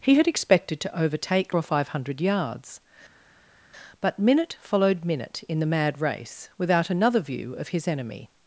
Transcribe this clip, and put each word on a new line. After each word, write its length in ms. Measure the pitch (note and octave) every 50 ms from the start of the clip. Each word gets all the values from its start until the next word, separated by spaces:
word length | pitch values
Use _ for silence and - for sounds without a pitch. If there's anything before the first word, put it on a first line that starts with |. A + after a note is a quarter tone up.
He 140 | - C4+ C4+
had 120 | C#4+ D#4+
expected 540 | E4+ D#4 - - - G3 F3 - - D#3+ -
to 180 | - - - F3
overtake 560 | D#3+ D#3 D3 D#3 - - F#3+ F#3+ F#3 - -
Or 80 | E3+
five 260 | D#3 - D#3 D3 C#3+ -
hundred 300 | - D3 B2 C#3+ C#3 C3+
yards; 640 | E3 F#3+ G3+ G3 D#3 A#2+ G#2 - - - - - _ _ _ - - - _ _ _ _ _ _ _ _ _ _ _ _ - - - - - _
but 180 | - F#3+ - -
minute 380 | G3+ A#3 C#4 D#4 E4 - - -
followed 440 | - - - G3 G3 G3 F#3+ F3 D#3+
minute 400 | F3 E3 C3 A#2 - - - -
in 140 | - D#3+ D#3
the 60 | D#3
mad 340 | D#3 E3 D#3+ D3+ D3+ C3+ C#3
race 480 | D#3 C#3+ A2+ G2 A#2 - - - - - _ -
without 320 | F3+ E3 F3+ E3+ E3 -
another 300 | F#3 F3 G#3 B3 A#3+ A3
view 340 | D#3 C#3+ B2+ B2 G#2 A#2+ B2+
of 140 | - - -
his 180 | - E3+ -
enemy. 420 | F3+ D#3 C#3 B2 A2 - A2+ - - _ _ _